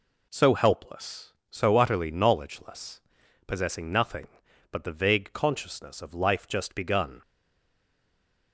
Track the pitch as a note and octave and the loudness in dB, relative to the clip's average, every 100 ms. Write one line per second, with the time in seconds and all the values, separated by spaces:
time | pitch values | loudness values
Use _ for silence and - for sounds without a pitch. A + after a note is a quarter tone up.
0 | _ _ _ - C#3+ A2+ A2+ F#2 - - | _ _ _ 4 4 6 4 4 -4 -16
1 | - - - _ _ - A2 A2 A#2+ G2 | -14 -16 -20 _ _ 0 4 4 4 0
2 | D#2+ E2+ A2 F2 C#2+ - - - - - | -4 2 2 2 -4 -16 -18 -16 -16 -18
3 | _ _ _ _ - F#2+ F2+ - E2 G2+ | _ _ _ _ -10 -4 -4 -6 -2 0
4 | A#2 D#2 D#2 _ _ _ _ - F#2 D#2+ | 0 -6 -14 _ _ _ _ -10 -8 -2
5 | F#2+ G#2+ G2 - D3+ C3+ - - D2 - | 2 2 0 -2 -2 -2 -10 -16 -16 -16
6 | D#2 E2+ F#2+ G2 - G2+ - - F#2 G2 | -12 0 0 0 -2 -6 -4 -8 -2 -2
7 | D2 A#1+ _ _ _ _ _ _ _ _ | -2 -10 _ _ _ _ _ _ _ _
8 | _ _ _ _ _ | _ _ _ _ _